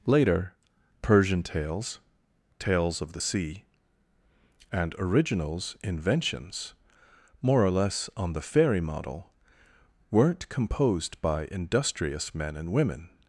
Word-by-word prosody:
Later, 120 -9 +4 0.5
Persian 95 -4 +5
Tales, 80 +7 -5 0.6
Tales 85 -3 +1
of 80 +3 -8
the 85 - -9
Sea, 90 0 -2 1.1
and 85 -2 -2
originals 95 - 0
inventions, 100 - -2 0.7
more 130 -4 +5
or 95 - +3
less 95 +1 0
on 90 -3 -4
the 80 -2 -6
fairy 150 - +4
model, 75 -2 -7 0.8
weren't 155 +11 +4
composed 110 - 0
by 75 -1 -1
industrious 90 -4 -2
men 75 -1 -5
and 80 +5 -7
women. 120 - 0
90 Hz, 110 wpm, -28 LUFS, 80-110 Hz, 1.1 s, Persian